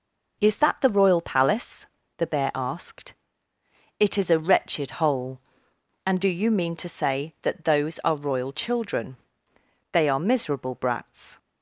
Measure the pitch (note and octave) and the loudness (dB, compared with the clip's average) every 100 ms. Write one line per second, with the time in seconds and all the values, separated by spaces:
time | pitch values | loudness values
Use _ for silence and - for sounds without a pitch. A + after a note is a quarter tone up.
0 | _ _ _ _ G#3+ - - - B3+ G3+ | _ _ _ _ 0 4 2 4 2 4
1 | G3 F3 - C3 C3+ A3 - - - _ | 4 4 2 2 4 2 -4 -10 -12 _
2 | _ _ E3 D3 C3+ - B2+ E3+ - - | _ _ -2 0 -2 -2 -6 -6 -10 -14
3 | - _ _ _ _ _ _ _ _ _ | -20 _ _ _ _ _ _ _ _ _
4 | G#3 G#3 F3+ D#3+ D#3+ F#3 - - C#3 - | 0 0 2 2 4 2 2 -6 -6 0
5 | D#3 C3+ B2+ C3 _ _ _ _ _ _ | 0 0 -4 -10 _ _ _ _ _ _
6 | F#3+ F#3 F#3+ F3 A3 G#3+ E3+ D#3+ F3 - | -2 0 0 0 0 0 0 -4 -6 -2
7 | C#3+ C3+ D#3+ _ D3+ - - D3 D3 - | -2 -2 -6 _ -6 -2 0 2 0 -2
8 | - D3+ C#3+ C3 C3 - - A#3+ A3 B2+ | -2 -2 -2 -2 -2 -6 -4 -4 -2 -4
9 | G#2 C3 _ _ _ _ _ _ _ E3+ | -6 -14 _ _ _ _ _ _ _ 0
10 | D3+ C3+ F#3 B3 - C#3 C3 B2 B2 B2 | 2 2 0 0 0 -4 -4 -2 -2 -2
11 | - - - - _ _ | -8 -10 -10 -10 _ _